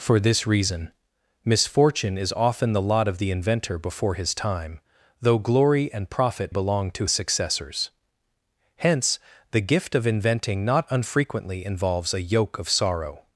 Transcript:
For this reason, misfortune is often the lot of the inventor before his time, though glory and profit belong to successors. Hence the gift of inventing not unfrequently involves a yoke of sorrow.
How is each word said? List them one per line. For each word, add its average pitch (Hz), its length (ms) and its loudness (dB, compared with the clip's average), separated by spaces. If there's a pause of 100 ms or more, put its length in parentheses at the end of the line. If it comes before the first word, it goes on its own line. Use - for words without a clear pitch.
For 113 180 4
this 110 280 2
reason, 92 460 0 (520)
misfortune 113 720 2
is 95 160 -4
often 117 400 0
the 101 80 2
lot 107 260 2
of 92 120 -4
the 98 100 0
inventor 92 480 -2
before 90 380 -2
his 90 180 -4
time, 82 460 -6 (420)
though 117 160 4
glory 139 560 2
and 104 160 -6
profit 110 460 -2
belong 98 420 0
to 101 200 -4
successors. - 800 -4 (840)
Hence 160 420 2 (340)
the 110 100 2
gift 143 320 0
of 120 120 2
inventing 110 600 0
not 143 240 2
unfrequently 113 760 -2
involves 90 480 -2
a 95 80 -2
yoke 101 380 0
of - 100 -8
sorrow. 82 540 -2 (140)